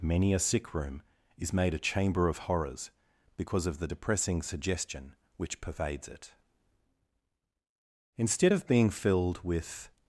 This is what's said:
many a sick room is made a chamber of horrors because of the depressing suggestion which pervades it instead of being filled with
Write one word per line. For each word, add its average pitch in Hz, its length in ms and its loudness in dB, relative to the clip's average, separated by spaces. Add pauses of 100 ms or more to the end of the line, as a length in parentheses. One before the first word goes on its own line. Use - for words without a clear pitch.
many 90 300 4
a 95 60 2
sick - 340 0
room 71 300 -6 (340)
is 92 140 -6
made 92 220 2
a - 140 -4
chamber 92 420 2
of - 180 -6
horrors 73 420 -4 (460)
because 92 300 -2
of 80 140 -2
the 82 80 -4
depressing 87 580 -2
suggestion 73 720 -6 (220)
which - 220 -6
pervades 76 480 -4
it - 260 -18 (1800)
instead 170 380 4
of 196 160 2
being 117 240 6
filled 90 540 2
with - 460 -4 (180)